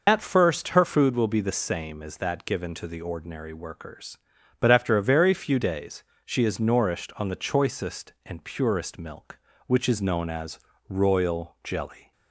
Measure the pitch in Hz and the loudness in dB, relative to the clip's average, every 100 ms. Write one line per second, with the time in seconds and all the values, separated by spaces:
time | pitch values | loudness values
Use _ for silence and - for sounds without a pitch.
0 | - 214 - 190 175 - - 180 175 151 | 4 2 4 4 4 2 2 2 4 4
1 | 135 120 110 110 98 - - 85 78 78 | 4 4 2 2 0 -4 -4 -4 -4 -10
2 | 78 - 90 87 - 95 87 82 85 82 | -12 -6 -4 -4 -4 -4 -4 -8 -10 -8
3 | 85 85 85 80 80 80 82 80 - - | -6 -8 -8 -12 -12 -10 -12 -12 -16 -16
4 | - - _ _ _ _ 117 120 - 107 | -18 -20 _ _ _ _ 6 6 6 2
5 | 104 139 185 185 - 135 107 78 - - | 4 4 4 2 0 0 0 -2 -8 -16
6 | _ _ - - 113 101 113 120 101 85 | _ _ -6 0 0 0 2 2 2 -2
7 | - - 101 92 - 139 139 - 87 - | -8 -6 -6 -4 -2 0 0 -2 -8 -8
8 | - _ - 82 - - 123 95 - - | -16 _ -14 -12 -12 -2 0 0 -4 -10
9 | 82 76 _ - _ _ - 127 - 107 | -12 -12 _ -20 _ _ 0 0 2 0
10 | 95 87 82 82 80 - _ _ _ 95 | 0 0 -2 -6 -8 -14 _ _ _ 0
11 | 98 95 87 85 82 _ - 85 73 - | 2 4 2 -2 -6 _ -8 -6 -6 -14
12 | _ _ _ | _ _ _